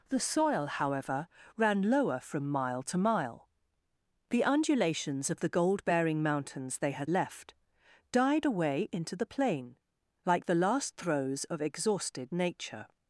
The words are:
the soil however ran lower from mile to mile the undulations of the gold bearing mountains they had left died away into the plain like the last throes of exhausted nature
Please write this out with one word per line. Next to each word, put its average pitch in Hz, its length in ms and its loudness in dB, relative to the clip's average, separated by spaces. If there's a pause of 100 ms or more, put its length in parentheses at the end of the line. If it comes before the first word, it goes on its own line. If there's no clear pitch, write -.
the 262 100 0
soil 294 460 2
however 139 600 -2 (300)
ran 208 320 2
lower 226 300 2
from 143 300 -4
mile 131 340 0
to - 140 -4
mile 180 500 0 (800)
the 240 140 2
undulations 196 880 2
of - 120 -2
the 165 80 0
gold 185 360 2
bearing 165 380 2
mountains 143 560 -2
they 143 120 0
had 143 200 -4
left - 460 -2 (580)
died 277 340 2
away 170 460 0
into 170 240 -6
the 226 100 -4
plain 143 520 -2 (460)
like 175 220 2
the 175 100 2
last 190 420 0
throes 139 480 -2
of 156 160 -6
exhausted 156 720 -4
nature 170 560 -4 (220)